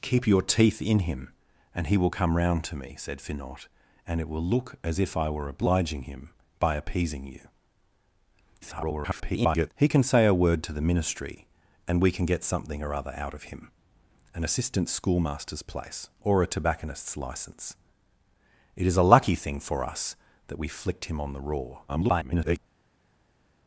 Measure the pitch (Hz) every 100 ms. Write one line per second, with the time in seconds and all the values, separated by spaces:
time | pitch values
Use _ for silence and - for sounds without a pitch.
0 | - 127 113 95 - - 110 - 87 107
1 | 85 65 65 _ _ _ _ 87 82 98
2 | 90 - 87 85 87 85 - 73 64 73
3 | - 69 - 73 65 69 - _ _ _
4 | - 82 78 78 85 120 127 - 82 82
5 | 92 82 78 76 71 67 87 92 80 73
6 | 65 65 69 _ _ _ 82 76 - 92
7 | 85 71 67 64 - _ _ _ _ _
8 | _ _ _ _ _ _ - - 80 76
9 | 76 - - 90 82 80 78 - 143 147
10 | 123 127 110 90 87 82 - 73 78 85
11 | 78 - 73 - - _ _ _ - 87
12 | 95 - 82 87 - 90 - 73 73 73
13 | 69 69 71 76 - 69 - _ _ _
14 | _ _ _ 85 80 - - 101 80 -
15 | 98 90 78 69 - 76 - - - -
16 | - _ 104 98 87 92 80 78 78 67
17 | - 76 65 64 - - - - _ _
18 | _ _ _ _ _ _ _ - 92 90
19 | 90 120 - 82 - 69 - 71 64 -
20 | - - _ _ - - 76 - 95 87
21 | - 78 73 69 69 73 64 65 - 73
22 | 95 90 64 85 82 85 _ _ _ _
23 | _ _ _ _ _ _